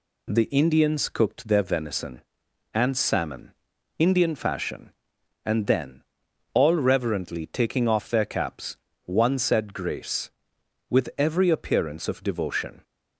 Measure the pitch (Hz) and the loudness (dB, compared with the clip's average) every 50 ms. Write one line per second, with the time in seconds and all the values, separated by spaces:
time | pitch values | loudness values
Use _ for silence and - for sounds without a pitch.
0 | _ _ _ _ _ - 104 113 113 - 139 139 151 165 156 160 156 151 156 147 | _ _ _ _ _ 0 0 0 0 2 2 2 2 4 4 2 2 2 0 -4
1 | - - _ - 113 101 _ - - 107 107 104 98 90 90 80 78 76 71 - | -4 -6 _ 0 0 0 _ -12 -2 2 2 2 2 0 -2 -4 -2 -6 -8 -8
2 | - 71 62 64 _ _ _ _ _ _ _ _ _ _ - 110 120 131 135 - | -8 -8 -12 -14 _ _ _ _ _ _ _ _ _ _ -2 0 0 0 0 -4
3 | - - - 92 82 78 69 60 55 - _ _ _ _ _ _ _ _ _ - | -2 0 0 -2 -2 -4 -8 -12 -16 -20 _ _ _ _ _ _ _ _ _ 2
4 | 160 185 190 180 175 165 156 - - 85 71 - - - - 50 - - _ _ | 2 2 4 2 2 0 -2 -2 -2 -2 -2 -2 -6 -8 -10 -12 -16 -20 _ _
5 | _ _ _ _ _ _ _ _ _ 107 110 113 104 104 113 87 73 65 64 64 | _ _ _ _ _ _ _ _ _ 0 0 0 2 2 0 0 0 -8 -14 -20
6 | _ _ _ _ _ _ _ _ _ _ _ 123 139 156 175 165 127 127 131 131 | _ _ _ _ _ _ _ _ _ _ _ 4 4 4 4 2 2 2 2 2
7 | 123 117 107 95 90 - 87 85 80 - - - 120 107 - 131 120 113 110 107 | 2 -2 -2 -2 -4 -6 -6 -8 -8 -8 -2 -2 -2 0 0 0 2 2 2 0
8 | - - - 113 107 - - 95 78 67 _ - - - - _ _ _ _ _ | 0 0 0 0 0 0 -2 -4 -4 -4 _ -12 -14 -14 -14 _ _ _ _ _
9 | _ - 92 104 113 123 139 131 - - 123 110 107 104 98 - 90 87 76 65 | _ -2 0 2 2 2 2 -2 0 0 0 0 0 -4 -10 -6 -4 -4 -4 -6
10 | - - - - - - _ _ _ _ _ _ _ _ _ _ _ _ 113 131 | -8 -8 -8 -8 -8 -12 _ _ _ _ _ _ _ _ _ _ _ _ 0 0
11 | 131 - - - 143 156 156 175 190 180 160 - - - 131 101 85 76 76 85 | 0 0 -2 -2 -2 0 2 2 2 2 2 0 0 0 0 0 0 -2 -6 -6
12 | - - 95 - - 101 87 87 80 73 - - - - 52 - _ _ _ _ | -6 -6 -6 -4 -4 -4 -2 -2 -4 -2 -2 -4 -6 -6 -12 -18 _ _ _ _
13 | _ _ _ | _ _ _